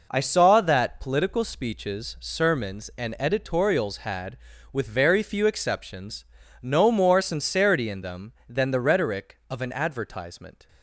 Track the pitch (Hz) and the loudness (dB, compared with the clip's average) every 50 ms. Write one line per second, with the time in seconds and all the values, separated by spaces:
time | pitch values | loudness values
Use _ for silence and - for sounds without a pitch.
0 | _ _ - 135 139 - - 180 175 185 208 226 196 165 147 127 120 104 - - | _ _ -4 -4 -2 2 4 6 8 8 8 8 6 4 4 4 2 0 -4 -10
1 | - 131 131 147 175 196 - 233 226 - - - 135 117 107 - - 104 98 104 | -6 -2 0 0 0 0 -2 -4 -4 -4 -6 -6 -6 -6 -6 -6 -6 -6 -6 -6
2 | 120 - - - - - - - 160 165 165 135 107 95 95 104 104 - - - | -8 -10 -12 -12 -12 -12 -2 0 2 2 2 0 -2 -6 -8 -10 -14 -16 -10 -8
3 | 120 113 110 - 131 160 190 220 - - 165 165 190 214 185 131 107 101 98 - | -8 -8 -6 -2 -2 -2 -2 -2 -4 -2 0 0 2 2 2 0 0 -2 -6 -8
4 | - 110 98 92 92 98 - - - - - - - - - 135 131 110 107 127 | -8 -6 -6 -6 -8 -10 -12 -14 -20 -20 -20 -20 -20 -6 -4 -4 -4 -2 0 2
5 | 135 160 185 214 214 - - 202 208 214 214 - - 123 104 - - - - 92 | 4 4 4 2 0 -4 -2 0 0 0 0 0 -4 -4 -4 -4 -6 -16 -14 -14
6 | 95 107 - - - _ - - - - - - - 127 139 156 196 233 233 208 | -14 -14 -14 -16 -18 _ -20 -20 -20 -20 -20 -14 -6 0 2 4 4 4 4 4
7 | 185 180 180 190 185 - 175 147 - - - 190 196 208 190 139 120 107 98 98 | 4 4 4 4 2 -2 -6 -4 -4 -2 0 2 2 2 2 2 0 -4 -6 -8
8 | 92 92 90 90 98 113 _ _ _ - 120 131 131 135 131 127 120 143 170 190 | -8 -10 -10 -10 -14 -16 _ _ _ -6 -2 -2 0 0 0 0 2 2 2 2
9 | 175 120 101 98 - _ - _ _ _ 131 117 131 127 - 135 147 165 139 123 | 2 0 -2 -4 -6 _ -20 _ _ _ -8 -8 -6 -8 -4 -4 -4 -4 -4 -6
10 | 104 _ - 98 85 90 - - - 85 - _ _ _ _ _ | -8 _ -8 -12 -10 -12 -14 -16 -18 -20 -20 _ _ _ _ _